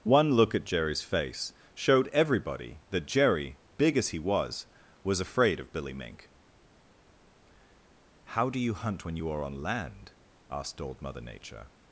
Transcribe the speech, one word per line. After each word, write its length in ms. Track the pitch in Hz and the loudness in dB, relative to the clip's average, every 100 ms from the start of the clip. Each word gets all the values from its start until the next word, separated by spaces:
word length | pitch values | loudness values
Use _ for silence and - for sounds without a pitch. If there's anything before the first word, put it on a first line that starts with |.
One 280 | 107 139 156 | 6 6 6
look 220 | 120 110 | 6 4
at 100 | 101 | 2
Jerry's 380 | - 87 78 73 | -2 -2 0 -2
face 500 | - 87 69 - - - - | -2 -2 -2 -8 -12 -12 -20
showed 320 | - - 131 131 | -2 4 4 4
everybody 720 | 147 156 113 - 64 60 76 _ | 2 2 2 0 -8 -10 -14 _
that 160 | 92 | -6
Jerry, 540 | 76 135 135 85 69 - _ - | 0 4 4 4 -2 -12 _ 2
big 200 | 156 135 | 2 4
as 100 | - | 0
he 100 | 82 | -4
was, 480 | 82 98 64 57 - - - _ | 0 0 0 -6 -14 -20 -20 _
was 160 | 95 92 | -2 -2
afraid 400 | 90 - 117 73 | 0 2 2 2
of 120 | 65 | -6
Billy 220 | 80 69 | -8 -6
Mink. 380 | 67 58 50 - - _ _ _ _ _ _ _ _ _ _ _ - - - _ _ _ _ - | -10 -12 -14 -20 -20 _ _ _ _ _ _ _ _ _ _ _ -20 -20 -20 _ _ _ _ -6
"How 160 | 113 127 | -2 0
do 80 | 127 | 0
you 160 | 120 | -2
hunt 320 | 104 117 92 | -2 -4 -4
when 140 | 85 82 | -6 -4
you 120 | 80 | -4
are 140 | 76 | -4
on 220 | 71 69 | -4 -6
land?" 480 | 80 117 73 - - - _ _ - | -6 -6 -8 -12 -20 -20 _ _ -10
asked 280 | 71 67 - | -10 -8 -10
Old 220 | 69 64 | -10 -8
Mother 200 | 69 62 | -12 -12
Nature. 480 | 58 50 - 58 53 _ _ | -14 -16 -16 -18 -18 _ _